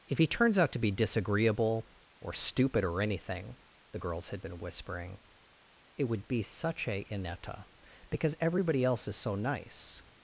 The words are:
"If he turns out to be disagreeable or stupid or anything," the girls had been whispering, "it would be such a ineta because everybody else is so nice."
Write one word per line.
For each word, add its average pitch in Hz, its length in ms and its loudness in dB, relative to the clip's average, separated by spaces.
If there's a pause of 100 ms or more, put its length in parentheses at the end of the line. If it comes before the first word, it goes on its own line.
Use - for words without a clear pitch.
"If 135 100 -2
he 160 100 6
turns 226 300 2
out 170 140 4
to - 80 -4
be 113 120 2
disagreeable 110 920 2 (340)
or - 140 -8
stupid 127 500 2
or 87 180 0
anything," 101 560 -4 (340)
the - 80 -8
girls 85 320 -4
had 101 100 -6
been 85 180 -10
whispering, 90 600 -6 (800)
"it 143 80 0
would 113 200 -4
be 120 160 0
such - 460 -2
a 104 220 -2
ineta 92 560 -6 (440)
because 151 300 0
everybody 165 420 2
else 123 280 2
is - 80 0
so 104 180 0
nice." - 680 -2 (220)